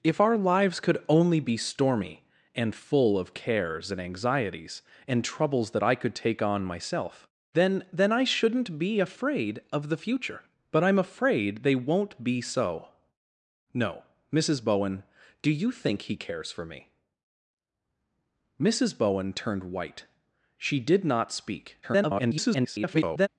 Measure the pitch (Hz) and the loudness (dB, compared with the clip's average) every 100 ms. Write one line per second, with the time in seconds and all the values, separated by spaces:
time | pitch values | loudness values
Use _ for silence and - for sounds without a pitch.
0 | 160 156 208 226 185 185 196 - - - | 2 4 4 4 4 4 2 2 0 0
1 | - 156 175 165 120 113 - - 135 120 | 4 6 6 2 0 -2 -4 0 2 2
2 | 90 82 _ _ _ - 113 - - 147 | -2 -10 _ _ _ -4 -4 -4 0 4
3 | 120 98 90 - - 110 85 80 92 92 | 4 2 -2 -8 -2 0 0 -6 -6 -8
4 | 90 90 120 139 101 85 82 - _ - | -8 -4 -2 0 -2 -6 -14 -18 _ -20
5 | - 120 117 - 156 135 110 117 104 127 | -2 -2 -2 -2 0 0 -2 0 2 2
6 | 120 - 117 107 104 101 92 87 - 170 | -2 -2 -4 0 -2 -2 -4 -8 -6 -6
7 | 92 - _ _ _ 156 185 190 - 170 | -6 -12 _ _ _ 0 2 0 -4 0
8 | 202 226 247 - 226 247 233 151 180 214 | 2 2 0 2 2 0 -4 -4 -2 0
9 | 180 - 269 254 107 110 _ 147 147 156 | -2 -2 -2 -2 -2 -6 _ -6 -2 -4
10 | - 262 - - _ _ _ 151 180 196 | -2 -4 -6 -12 _ _ _ 2 6 4
11 | 185 - 262 170 101 104 139 131 127 180 | 2 0 2 2 0 0 2 2 2 0
12 | 202 - 117 123 - - 101 82 - _ | 0 -4 -2 -2 -2 -2 -2 -4 -12 _
13 | _ _ _ _ _ _ _ 123 107 - | _ _ _ _ _ _ _ -2 -2 -4
14 | _ _ _ 151 156 143 113 101 98 95 | _ _ _ -2 0 0 2 0 0 -4
15 | - _ - _ 143 151 220 254 131 101 | -10 _ -20 _ -2 0 -2 -2 -4 -4
16 | - 101 - 85 78 - 82 71 - _ | -6 -8 -8 -10 -10 -12 -12 -14 -20 _
17 | _ _ _ _ _ _ _ _ _ _ | _ _ _ _ _ _ _ _ _ _
18 | _ _ _ _ _ _ 175 233 233 - | _ _ _ _ _ _ -2 2 -2 2
19 | 107 98 95 - - 98 90 90 80 - | 0 2 -2 -6 -4 -4 -6 -8 -8 -12
20 | - _ _ _ _ _ - 143 117 196 | -20 _ _ _ _ _ -4 -2 2 2
21 | 170 117 107 - - 92 - - - - | 2 0 -2 -6 -8 -10 -10 -20 0 0
22 | 156 - 123 147 - 151 123 - - 160 | 2 2 0 0 0 0 0 -2 0 0
23 | 87 80 196 | 0 0 0